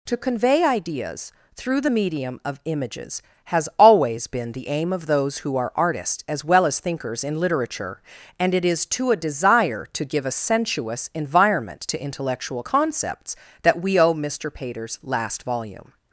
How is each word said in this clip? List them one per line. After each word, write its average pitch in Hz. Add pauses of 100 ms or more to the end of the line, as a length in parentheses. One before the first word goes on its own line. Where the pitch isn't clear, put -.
To 240
convey 254
ideas 156 (240)
through 262
the 277
medium 156
of 139
images - (240)
has 165 (100)
always 147
been 117
the -
aim 160
of 170
those 143
who 135
are 123
artists 147
as 147
well 180
as 147
thinkers 135
in 151
literature, 127 (380)
and 180
it 175
is 170
to 254
a 214
desire 160
to -
give 135
a 135
sensuous 143
environment 151
to -
intellectual 135
concepts - (260)
that 170
we 190
owe 165
Mister 147
Pater's 113
last 117
volume. 113 (180)